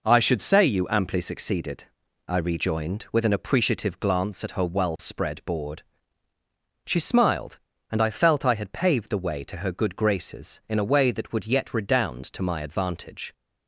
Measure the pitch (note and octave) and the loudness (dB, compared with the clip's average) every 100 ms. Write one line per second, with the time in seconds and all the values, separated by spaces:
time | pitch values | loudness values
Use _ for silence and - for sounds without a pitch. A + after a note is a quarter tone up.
0 | A2 A#2+ - A#2+ - G3 E3+ G2 F2+ G#2 | 6 4 6 2 4 6 6 2 2 0
1 | F2+ F2+ - E2 - F#2 D2 C#2+ - _ | 2 -2 -2 -2 0 -2 -2 -10 -12 _
2 | _ _ - F2 E2+ E2+ F#2 D#2+ D#2 G2+ | _ _ -2 -2 0 0 0 0 -2 -6
3 | - A2+ G#2+ G2+ - B2+ - A2+ G2+ - | -2 0 2 0 2 0 2 0 -2 -2
4 | G2+ F2+ G2+ G2 G#2+ - F2+ F#2 F2+ D#2+ | 0 2 0 -4 -6 -2 0 0 0 -2
5 | - - E2+ D#2 - E2 D2 D2+ _ _ | -6 -4 -4 -4 -6 -4 -4 -8 _ _
6 | _ _ _ _ _ _ _ _ - E3+ | _ _ _ _ _ _ _ _ -4 -2
7 | - A#3 G3 D#2+ G#1+ - _ _ _ A2 | 2 4 4 2 -6 -16 _ _ _ 0
8 | A2 - E3 D3 C3+ G#2+ G#2 - F#3 C3 | 0 4 4 4 0 0 -4 -2 0 0
9 | - G2+ F2 D2+ C#2 E2 F#2+ F2 G#2+ - | 0 -2 -2 -4 -6 -4 -4 -2 -2 0
10 | G#2+ G2 - A#1 D#2 - - G#2+ G#2 C#3+ | 0 0 -4 -8 -12 -12 -4 -2 2 2
11 | C3 A2+ - A2 G#2+ B2+ - A#2 G2+ B2+ | 2 0 -4 -4 0 -2 0 -6 0 0
12 | F#2+ B1 - - F#2 E2 D2+ G2+ F#2 E2+ | 0 -4 -10 -4 -2 -2 -4 -2 -2 -4
13 | - - - _ _ _ | -10 -12 -14 _ _ _